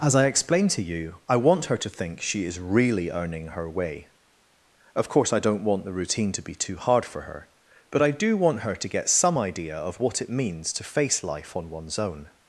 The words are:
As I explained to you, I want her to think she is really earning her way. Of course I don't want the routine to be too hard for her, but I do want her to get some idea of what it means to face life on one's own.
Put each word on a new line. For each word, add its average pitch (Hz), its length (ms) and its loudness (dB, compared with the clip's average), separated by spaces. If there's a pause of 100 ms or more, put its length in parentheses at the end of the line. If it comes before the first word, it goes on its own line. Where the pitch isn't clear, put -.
As 139 120 6
I 135 100 8
explained 170 460 2
to 110 120 -2
you, 85 340 -6 (120)
I 127 60 6
want 151 300 6
her 123 120 0
to 107 120 -6
think 85 320 -6
she 104 220 -4
is 87 160 -6
really 98 520 2
earning 82 380 -4
her 82 200 -6
way. 80 380 -4 (880)
Of 113 120 0
course - 240 4
I 117 60 2
don't 104 260 2
want 98 220 0
the 95 80 -8
routine 92 380 -2
to 92 100 -6
be 85 140 -10
too - 200 -6
hard 120 300 2
for - 180 -10
her, 76 260 -14 (420)
but 143 100 2
I 147 80 6
do 214 260 2
want 160 260 2
her 101 140 -2
to 98 200 -8
get - 140 0
some 175 280 4
idea 85 400 -4
of 80 240 -6
what 120 220 0
it - 80 -8
means 104 420 -4
to - 120 -8
face - 380 -2
life 76 320 -8
on 85 140 -6
one's 80 300 -8
own. 80 320 -6 (180)